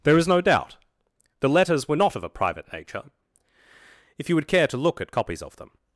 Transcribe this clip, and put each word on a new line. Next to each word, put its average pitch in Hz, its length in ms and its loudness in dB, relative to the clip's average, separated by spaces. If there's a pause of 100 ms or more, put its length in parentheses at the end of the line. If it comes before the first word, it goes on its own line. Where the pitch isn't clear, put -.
There 151 140 6
is 165 100 2
no 180 140 4
doubt. 170 360 0 (640)
The 135 80 2
letters 170 380 2
were 147 80 0
not 185 220 0
of 95 80 -8
a 85 60 -12
private 85 440 -4
nature. 82 300 -12 (1120)
If - 120 -10
you 170 60 2
would 151 120 0
care 170 200 2
to 127 100 -6
look 151 240 -2
at - 120 -10
copies 87 300 -4
of - 160 -16
them?" - 200 -20 (180)